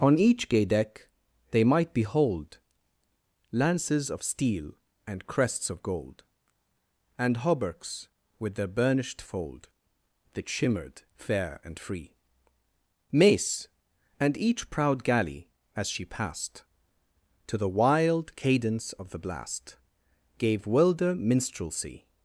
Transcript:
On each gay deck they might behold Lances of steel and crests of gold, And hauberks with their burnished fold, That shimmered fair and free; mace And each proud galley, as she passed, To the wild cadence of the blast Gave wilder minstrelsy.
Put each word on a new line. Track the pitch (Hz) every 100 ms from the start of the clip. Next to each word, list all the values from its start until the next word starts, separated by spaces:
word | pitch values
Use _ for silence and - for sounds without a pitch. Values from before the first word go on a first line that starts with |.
On | 139 156
each | 220 240 -
gay | 110
deck | 98 107 110 - - _ _ _ _
they | 117
might | 117 156 165
behold | - 107 151 139 85 76 - _ _ _ _ _ _ _ _ _
Lances | 113 151 175 - 147 139
of | 80
steel | - - 131 95 73 - _ _
and | - 95 -
crests | - 123 - -
of | 87
gold, | 104 87 65 - _ _ _ _ _ _ _ _ _ -
And | 123 120
hauberks | 151 151 98 - - - - _ _ _
with | 107
their | 98 98
burnished | 104 127 135 131 -
fold, | - 98 78 64 - _ _ _ _ _ _
That | - -
shimmered | - 131 98 67 - _
fair | _ - 104 87 - 82
and | 78
free; | - 92 71 _ _ _ _ _ _ _ _ _ _
mace | 143 196 113 - - - _ _ _ _ _
And | 143 139
each | 220 233 -
proud | - 147 131
galley, | 120 120 85 69 - _ _ -
as | 101
she | -
passed, | 90 - 101 - - - _ _ _ _ _ _ _ _ -
To | 107
the | 101
wild | 98 120 156 165 165 160 -
cadence | 135 131 113 113 -
of | - 92
the | 90
blast | 90 78 57 - - - _ _ _ _ _ _
Gave | 113 107 104
wilder | 127 180 170 180 180
minstrelsy. | 104 127 127 - 85 - 73 - _ _